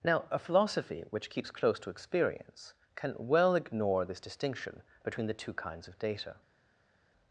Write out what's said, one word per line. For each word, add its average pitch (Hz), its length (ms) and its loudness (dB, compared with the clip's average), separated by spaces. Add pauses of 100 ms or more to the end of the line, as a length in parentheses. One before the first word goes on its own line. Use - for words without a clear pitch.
Now 165 280 4
a 135 80 0
philosophy 175 720 2
which - 180 -4
keeps - 220 -6
close 110 280 2
to - 100 -8
experience - 840 -4 (220)
can 139 220 -4
well 170 380 6
ignore 104 500 2
this 90 140 -8
distinction - 600 -6 (220)
between 110 240 -2
the 107 60 0
two 107 200 -6
kinds 82 340 -6
of - 120 -18
data. 107 360 -4 (960)